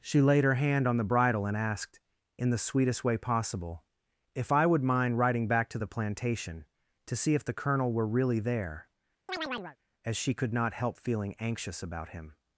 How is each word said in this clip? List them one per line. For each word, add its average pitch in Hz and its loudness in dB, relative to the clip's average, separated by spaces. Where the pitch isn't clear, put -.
She - 4
laid 143 6
her 135 4
hand 143 2
on 120 4
the 117 2
bridle 117 4
and 101 0
asked, 107 -4
in 123 0
the 120 2
sweetest 127 0
way 117 2
possible, 98 -4
if 127 -4
I 147 4
would 165 4
mind 127 2
riding 120 2
back 117 2
to 117 -8
the 107 -4
plantation 104 -4
to 123 -4
see 151 0
if 143 0
the 117 -4
Colonel 135 0
were 113 0
really 120 2
there, 101 -4
as 113 -2
she - -2
could 113 -2
not 117 0
help 120 -4
feeling 104 -4
anxious 110 -6
about 82 -8
him. 78 -14